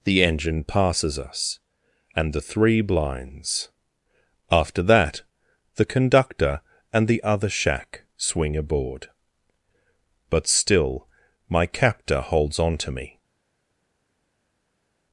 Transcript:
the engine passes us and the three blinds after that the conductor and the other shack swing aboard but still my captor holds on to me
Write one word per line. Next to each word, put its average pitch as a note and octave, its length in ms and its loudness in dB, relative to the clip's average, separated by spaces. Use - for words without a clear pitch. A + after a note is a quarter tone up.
the F#2+ 200 4
engine D#2+ 400 0
passes E2+ 560 0
us - 400 -10
and D#2 180 -2
the D2+ 80 -2
three A2 400 2
blinds C#2 880 -4
after E2 320 0
that F#2+ 380 2
the G#2+ 100 2
conductor B2+ 760 2
and A2 160 2
the A2+ 160 0
other G#2 260 0
shack - 540 -4
swing D2+ 400 -2
aboard C#2 500 -4
but D#2+ 160 0
still C2+ 600 0
my F2 160 2
captor F2 560 -2
holds D2+ 360 0
on E2 220 0
to - 120 -6
me C2 260 -12